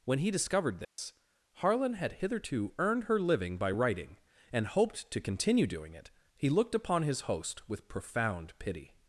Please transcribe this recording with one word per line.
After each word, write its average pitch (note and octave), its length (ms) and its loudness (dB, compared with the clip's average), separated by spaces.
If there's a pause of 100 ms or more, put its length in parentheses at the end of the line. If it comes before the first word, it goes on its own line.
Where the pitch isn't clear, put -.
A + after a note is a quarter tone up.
When C3 160 2
he F#3+ 120 2
discovered E3 480 0
this - 340 -12 (420)
Harlan B3 380 2
had F3 200 -2
hitherto D#3+ 680 -2
earned A3 260 2
her A3 140 2
living G#2 380 2
by G2 140 0
writing G2+ 480 0 (340)
and A2+ 140 0
hoped - 460 0
to A2 80 -2
continue F#3 460 2
doing D#2+ 280 -8
it, - 160 -18 (260)
he C#3+ 120 0
looked G3+ 260 2
upon F#3 280 0
his D3 200 0
host - 460 -4
with G#2 200 -6
profound F#2+ 720 -4
pity. D#2+ 380 -8 (120)